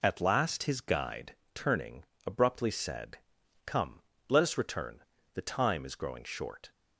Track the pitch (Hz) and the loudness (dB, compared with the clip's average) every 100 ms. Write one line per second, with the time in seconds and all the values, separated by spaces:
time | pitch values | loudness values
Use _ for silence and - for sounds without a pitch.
0 | 101 - 90 113 160 - - 127 - 80 | 2 2 2 4 2 -2 -2 -4 2 0
1 | 64 57 - - _ - 143 104 57 62 | 0 -6 -12 -20 _ -4 0 0 0 -12
2 | - _ - 107 123 - 117 - - 58 | -18 _ -8 2 2 4 -2 -2 -6 -6
3 | 57 - _ _ _ _ - 135 71 58 | -10 -16 _ _ _ _ -4 -2 -2 -8
4 | _ _ - 139 170 - - - 62 57 | _ _ 4 4 6 0 -2 -4 -6 -10
5 | _ _ _ - - - 120 85 67 - | _ _ _ -10 -6 0 2 2 -4 -6
6 | 71 60 62 - 60 - - _ _ | -6 -6 -10 -6 -8 -8 -20 _ _